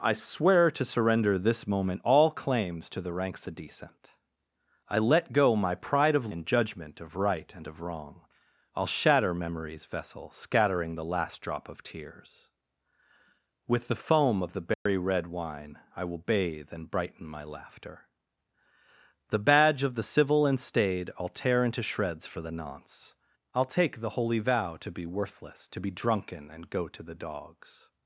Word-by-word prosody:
I 110 Hz, -, +4 dB
swear 170 Hz, -, +4 dB
to 140 Hz, -3 st, -3 dB
surrender 115 Hz, -4 st, +3 dB
this 110 Hz, +4 st, 0 dB
moment 95 Hz, -2 st, -1 dB
all 150 Hz, +6 st, +7 dB
claims 105 Hz, -, -3 dB
to 95 Hz, -, -7 dB
the 90 Hz, -1 st, -6 dB
ranks 95 Hz, 0 st, -5 dB
the -, -, -8 dB
decent. -, -, -16 dB, 0.8 s
I 105 Hz, -, +1 dB
let 125 Hz, +6 st, +4 dB
go 140 Hz, -4 st, +5 dB
my 90 Hz, -3 st, 0 dB
pride 145 Hz, +10 st, +3 dB
of 125 Hz, -7 st, 0 dB
and 85 Hz, -4 st, -8 dB
judgment 105 Hz, -11 st, -1 dB
of 85 Hz, +3 st, -13 dB
right 100 Hz, -4 st, -1 dB
and 80 Hz, -4 st, -13 dB
of 80 Hz, +1 st, -14 dB
wrong. 80 Hz, -4 st, -9 dB, 0.5 s
I'll -, -, -2 dB
shatter 90 Hz, -, +4 dB
memory's 80 Hz, -2 st, -7 dB
vessel, -, -, -10 dB
scattering 90 Hz, -6 st, 0 dB
the 80 Hz, -, -7 dB
last 85 Hz, 0 st, -4 dB
drop -, -, -7 dB
of -, -, -15 dB
tears. -, -, -15 dB, 1.2 s
With 120 Hz, 0 st, 0 dB
the -, -, 0 dB
foam 135 Hz, -, +3 dB
of 90 Hz, -, -8 dB
the 95 Hz, -, -6 dB
berry 95 Hz, +3 st, -1 dB
red 90 Hz, -1 st, 0 dB
wine 75 Hz, -4 st, -9 dB, 0.2 s
I 90 Hz, -, -5 dB
will 85 Hz, -1 st, -6 dB
bathe 85 Hz, -6 st, -2 dB
and 80 Hz, -1 st, -12 dB
brighten -, -, -5 dB
my 75 Hz, -1 st, -11 dB
laughter. 75 Hz, -1 st, -15 dB, 1.2 s
The 110 Hz, -, +1 dB
badge 145 Hz, +4 st, +6 dB
of 135 Hz, -3 st, -1 dB
the 110 Hz, -, -2 dB
civil 150 Hz, +4 st, +4 dB
and 135 Hz, -2 st, +2 dB
staid 95 Hz, -7 st, 0 dB
I'll 90 Hz, 0 st, -5 dB
tear 125 Hz, -1 st, +2 dB
into 120 Hz, 0 st, -1 dB
shreds 90 Hz, -7 st, -3 dB
for -, -, -9 dB
the 80 Hz, 0 st, -9 dB
nonce. 75 Hz, -3 st, -12 dB, 0.4 s
I'll 130 Hz, -, +4 dB
take 130 Hz, -2 st, 0 dB
the 110 Hz, -, -3 dB
holy 115 Hz, +1 st, -1 dB
vow 110 Hz, -7 st, 0 dB
to -, -, -10 dB
be 85 Hz, -, -8 dB
worthless, 100 Hz, +3 st, -8 dB
to -, -, -9 dB
be 100 Hz, +2 st, -4 dB
drunken 95 Hz, -6 st, -3 dB
and 80 Hz, +2 st, -16 dB
go -, -, -3 dB
to -, -, -15 dB
the -, -, -13 dB
dogs. -, -, -13 dB
100 Hz, 175 wpm, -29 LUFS, 85-120 Hz, 1.2 s, all